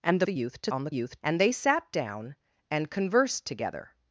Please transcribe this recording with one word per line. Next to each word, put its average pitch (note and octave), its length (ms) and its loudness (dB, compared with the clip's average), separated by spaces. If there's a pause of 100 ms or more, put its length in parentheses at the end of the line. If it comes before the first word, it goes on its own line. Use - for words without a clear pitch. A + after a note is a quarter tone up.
And F3 160 2
the F3+ 80 4
the G3 80 -2
youth B2+ 300 -4
to - 100 -2
on C3 140 -2
the D#3 60 -6
youth; B2 340 -6
and D#3+ 160 0
they G#3+ 140 6
sat C#4+ 400 0
down, A2+ 420 -4 (340)
and D3+ 220 -2
conversed G3+ 560 2
together. G2 480 -6 (160)